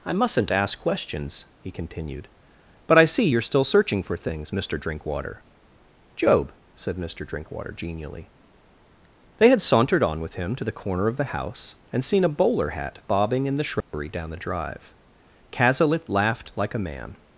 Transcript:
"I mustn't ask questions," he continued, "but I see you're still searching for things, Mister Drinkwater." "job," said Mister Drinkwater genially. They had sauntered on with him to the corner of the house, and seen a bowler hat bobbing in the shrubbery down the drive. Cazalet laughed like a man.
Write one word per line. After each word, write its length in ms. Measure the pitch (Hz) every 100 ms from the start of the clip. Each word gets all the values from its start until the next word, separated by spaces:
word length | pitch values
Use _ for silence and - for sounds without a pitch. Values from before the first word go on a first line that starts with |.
"I 80 | -
mustn't 380 | 180 240 - 95
ask 280 | 95 101 -
questions," 640 | 165 196 - 78 71 - - _
he 120 | -
continued, 560 | - 82 - 78 69 - _ _ _ _ - -
"but 100 | 160
I 80 |
see 240 | 160 - 202
you're 140 | 117
still 240 | - 139
searching 360 | 135 202 202 101
for 160 | - -
things, 360 | - 80 76
Mister 240 | 95 - 78
Drinkwater." 680 | 82 78 78 71 67 - _ _ _ _ _ _ _
"job," 380 | - 330 104 71 - _
said 220 | - - 90
Mister 280 | 82 -
Drinkwater 480 | - 76 80 82 -
genially. 580 | - 82 80 76 - - _ _ _ _ _ _ _ _ _ _ _
They 120 | 226
had 120 | 254
sauntered 420 | - 117 127 175
on 180 | 95 78
with 140 | 80
him 200 | - 90
to 100 | 123
the 80 | 110
corner 360 | - 101 90 107
of 80 | 127
the 180 | 139
house, 420 | 71 69 131 - - _
and 120 | 123
seen 200 | - 202
a 120 | 175
bowler 360 | 147 202 202 76
hat 320 | 78 71 - -
bobbing 400 | 98 107 127 139
in 100 | 139
the 60 |
shrubbery 440 | 147 - - 76 76
down 220 | 92 80
the 60 | 80
drive. 580 | - 90 71 - - _ _ _ _ _ _
Cazalet 580 | - 123 135 156 160 -
laughed 440 | 98 104 110 -
like 200 | - 101
a 100 | 117
man. 340 | 90 69 57 - _